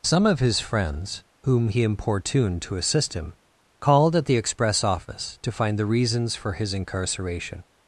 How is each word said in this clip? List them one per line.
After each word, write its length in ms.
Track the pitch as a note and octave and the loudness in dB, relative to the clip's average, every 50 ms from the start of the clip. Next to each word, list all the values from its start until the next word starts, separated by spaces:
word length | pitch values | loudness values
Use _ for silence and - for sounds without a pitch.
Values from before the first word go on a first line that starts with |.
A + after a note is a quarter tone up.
| - | 0
Some 220 | - D#3+ F3+ G#3 | 2 2 4 4
of 140 | A3 F#3 C3+ | 4 4 4
his 200 | B2+ B2 G#2+ - | 2 2 2 0
friends, 640 | - - - G#2+ F#2+ D#2 D2 D2+ F#2 - - - _ _ _ _ - | -2 -2 -2 0 0 0 -4 -6 -8 -8 -10 -12 _ _ _ _ 0
whom 260 | C3 B2+ A#2+ A#2 | 0 2 2 2
he 160 | A2+ G2 A#2+ A#2 | 2 2 2 2
importuned 800 | A2 G#2 - - A#2 G#2 G2 - - - C#3 A#2+ G2 F2+ E2+ - | 0 0 -2 -2 -2 -2 -2 -2 0 0 2 2 2 0 -4 -6
to 140 | - G2+ | -6 -6
assist 380 | F2+ E2+ - - D#3 - - - | -4 -2 0 0 0 -2 -2 -6
him, 180 | F#2 E2 E2 - _ _ _ _ _ _ _ _ _ | -8 -8 -8 -12 _ _ _ _ _ _ _ _ _
called 340 | - D3+ C#3+ C#3+ D3+ E3 E3 | 4 6 6 6 6 6 4
at 120 | E3+ C#3+ | 2 2
the 100 | - C3 | 4 2
express 480 | A#2 G#2+ - - - A#2+ G#2+ G#2 - - | 2 2 -2 -2 0 0 0 2 2 0
office 540 | G#2 F#2 E2+ - - - - - - - _ | 0 0 -2 -4 -12 -12 -12 -12 -12 -12 _
to 100 | - C3 | -8 -8
find 260 | - - A#2 G#2+ G#2+ | -4 -2 -2 0 0
the 80 | G#2 G#2+ | 0 0
reasons 520 | G#2 A2+ A#2+ B2 A2+ A2+ A#2+ A#2 A2+ - | 2 2 2 2 2 0 -2 -2 -4 -6
for 160 | - - A2 F#2 | -6 -6 -8 -4
his 200 | - G#2+ G2 F#2+ | -4 -4 -4 -4
incarceration. 920 | G2 F#2 - - F#2+ F#2 - - - F#2 F2+ F2 F2 - - - F2 - _ _ _ _ | -6 -6 -4 -4 -4 -4 -4 -4 -6 -6 -6 -6 -6 -8 -10 -12 -14 -16 _ _ _ _